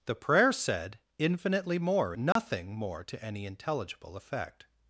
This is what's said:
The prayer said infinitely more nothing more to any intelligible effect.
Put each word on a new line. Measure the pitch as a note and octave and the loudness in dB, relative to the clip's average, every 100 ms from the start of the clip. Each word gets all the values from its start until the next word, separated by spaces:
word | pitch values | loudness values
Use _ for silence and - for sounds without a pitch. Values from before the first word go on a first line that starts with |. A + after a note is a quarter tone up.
The | - | -4
prayer | A#2 - D#3+ B3+ | -4 4 6 6
said | - - F#2 E2+ - _ - | 4 -2 -2 -4 -12 _ 0
infinitely | D#3 F3 G3 F#3+ F#3 F3 | 0 2 2 0 0 0
more | F3 G3 G2 F2+ | 2 2 2 0
nothing | C3+ A3 - - F#2 | 2 2 2 -4 -4
more | G#2+ G#2 D#2+ | -6 -4 -6
to | F2+ B2 | -8 -8
any | A2 G#2 G2+ | -6 -6 -8
intelligible | F#2+ - D3 F#2 - D#2+ F#2 | -6 -4 -4 -4 -10 -12 -14
effect. | - C3 D#2+ _ - _ | -8 -6 -6 _ -20 _